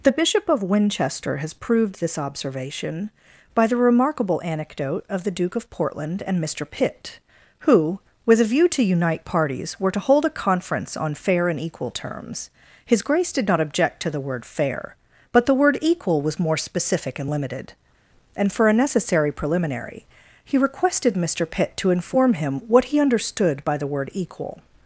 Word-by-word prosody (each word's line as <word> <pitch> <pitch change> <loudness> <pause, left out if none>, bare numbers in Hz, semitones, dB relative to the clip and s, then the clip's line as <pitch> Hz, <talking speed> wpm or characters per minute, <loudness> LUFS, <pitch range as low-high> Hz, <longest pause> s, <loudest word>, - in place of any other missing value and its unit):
The 275 - +7
Bishop 335 - +2
of 295 -10 +3
Winchester 205 -4 0
has 155 +2 -7
proved 225 -5 0
this 165 -1 -3
observation, 140 +6 -6 0.4
by 230 -1 +5
the 245 - 0
remarkable 245 - +3
anecdote 155 -4 -5
of 195 -4 -5
the 205 - -1
Duke 180 0 -3
of 235 - -5
Portland 165 +6 -5
and 185 -3 -1
Mister 155 -1 -4
Pitt, 145 - -4 0.4
who, 190 - +4 0.3
with 230 0 +7
a - - +5
view 280 +11 +5
to 310 -6 +1
unite 175 -6 +1
parties, 160 0 -2
were 190 -1 +1
to 205 - -2
hold 275 +9 +4
a 320 - +1
conference 190 -9 -2
on 155 -1 -3
FAIR 175 +3 +1
and 165 - -3
EQUAL 165 0 -7
terms. - - -9 0.3
His 235 -4 +2
grace 340 +5 +1
did 265 - -1
not 170 -5 +3
object 150 -3 0
to 170 - -1
the 150 -2 -5
word 130 -3 -6
FAIR, - - -4 0.4
but 240 0 +6
the 275 - +5
word 285 +1 +5
EQUAL 195 - +1
was 155 +2 -3
more 160 -3 +1
specific 165 -3 -2
and 140 +1 -5
limited; 135 -3 -5 0.6
and 200 0 +1
for 220 +2 +4
a 215 +2 +5
necessary 195 - +2
preliminary, 150 -4 -4 0.4
he 280 - 0
requested 275 - +1
Mister 170 -1 -1
Pitt 160 - -3
to 190 - +1
inform 245 +9 +3
him 140 -7 -4
what 245 +3 +6
he 295 +3 0
understood 220 - +1
by 150 -1 -1
the 145 0 -5
word 140 -1 -4
EQUAL? 185 -4 -8
185 Hz, 180 wpm, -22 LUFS, 155-240 Hz, 0.6 s, The